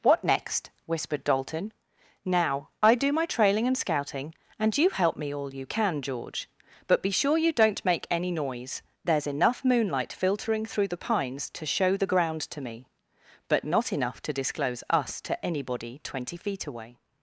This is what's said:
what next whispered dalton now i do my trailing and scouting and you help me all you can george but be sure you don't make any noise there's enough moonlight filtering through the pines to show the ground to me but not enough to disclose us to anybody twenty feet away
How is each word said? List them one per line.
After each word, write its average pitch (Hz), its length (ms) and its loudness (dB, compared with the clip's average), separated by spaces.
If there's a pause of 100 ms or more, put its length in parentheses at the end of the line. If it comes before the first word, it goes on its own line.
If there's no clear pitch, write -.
what 294 200 4
next - 480 -2 (140)
whispered 156 400 -4
dalton 156 480 0 (500)
now 160 460 0 (120)
i 220 140 8
do 277 160 0
my 311 140 0
trailing 214 420 2
and 254 100 2
scouting 147 560 -4 (240)
and 214 200 0
you 339 140 4
help 175 260 2
me 143 180 -4
all 139 180 -6
you 135 120 -8
can 175 360 0
george 120 480 -6 (380)
but - 160 4
be 196 80 2
sure 285 260 2
you 320 140 2
don't 220 320 2
make 175 260 0
any 175 220 0
noise 131 500 -4 (220)
there's 156 240 2
enough 165 380 0
moonlight 214 480 2
filtering 214 520 0
through 202 220 0
the 175 160 -6
pines 143 460 -2
to - 160 -10
show 190 320 2
the 185 100 0
ground 165 320 2 (120)
to 147 100 -8
me 120 260 -10 (640)
but - 160 2
not 175 260 0
enough 127 320 -2
to 147 100 -4
disclose 127 560 -4
us 151 300 0
to - 260 -6
anybody 127 560 -4
twenty 131 360 -8
feet 196 280 -6
away 120 320 -10 (260)